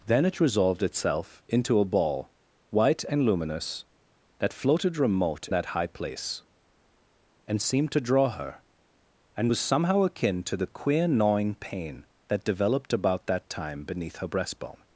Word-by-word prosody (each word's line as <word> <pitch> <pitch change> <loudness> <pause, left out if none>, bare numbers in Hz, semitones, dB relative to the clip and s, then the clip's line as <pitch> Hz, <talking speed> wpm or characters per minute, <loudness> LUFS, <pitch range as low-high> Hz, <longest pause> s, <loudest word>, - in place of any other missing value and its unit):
Then 120 - +4
it 185 0 0
resolved 100 - +3
itself - - -2
into 120 -1 +3
a 100 - +4
ball, 95 - 0 0.4
white - - +4
and 145 0 0
luminous, 80 -8 -1 0.5
that - - 0
floated 165 +5 +1
remote 100 -10 +1
that - - -1
high - - 0
place - - -6 1.0
and 105 0 -1
seemed 140 +6 +1
to 150 - +3
draw 135 +1 +4
her, 100 - -10 0.7
and 120 +3 +1
was 120 - +2
somehow 175 +8 +3
akin 95 - 0
to 95 - -2
the 95 -1 -2
queer, 155 - 0
gnawing 105 -6 +3
pain 85 -5 -9 0.2
that 105 0 -1
developed 110 +7 0
about 95 -5 +1
that 90 -1 -2
time 75 -1 -7
beneath 85 +1 -7
her - - -5
breastbone. - - -5
110 Hz, 150 wpm, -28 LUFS, 95-140 Hz, 1.0 s, Then